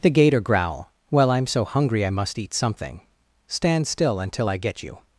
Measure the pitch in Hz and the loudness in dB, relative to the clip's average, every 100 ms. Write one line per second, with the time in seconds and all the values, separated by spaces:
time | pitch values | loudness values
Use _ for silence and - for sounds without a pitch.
0 | 185 147 151 135 98 101 87 69 - _ | 4 4 4 4 2 0 0 -6 -14 _
1 | _ 143 131 127 131 131 104 139 143 113 | _ 2 4 2 0 -2 0 0 2 0
2 | 95 98 101 - 101 - 120 104 69 80 | 0 -2 -4 -6 -8 -4 -4 -4 -10 -14
3 | _ _ _ _ _ - 170 165 151 - | _ _ _ _ _ -2 0 2 0 0
4 | 156 95 95 - 110 95 104 - 73 62 | 0 0 -4 -2 -2 -2 -4 -6 -12 -14
5 | _ | _